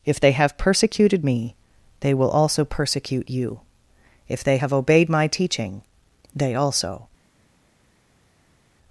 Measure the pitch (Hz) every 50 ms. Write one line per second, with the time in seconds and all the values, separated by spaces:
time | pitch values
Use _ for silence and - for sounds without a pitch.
0 | _ 151 143 - 180 139 131 131 147 143 - - - 190 196 - - 220 - -
1 | 208 202 202 180 147 135 123 117 113 117 - _ _ _ _ _ _ _ _ _
2 | - 139 139 131 131 117 - 147 156 151 - - 147 - - - 147 - - 139
3 | - - 131 127 - - 127 127 123 - 113 110 _ _ _ _ _ _ _ _
4 | _ _ _ _ _ - 131 - - 143 135 131 147 131 139 135 127 - 156 165
5 | 170 160 160 156 156 151 - - 185 175 - - 113 98 98 101 - _ _ _
6 | _ _ _ _ _ _ _ 143 143 131 113 123 143 139 131 - - 87 95 -
7 | 117 _ _ _ _ _ _ _ _ _ _ _ _ _ _ _ _ _ _ _
8 | _ _ _ _ _ _ _ _ _ _ _ _ _ _ _ _ _ _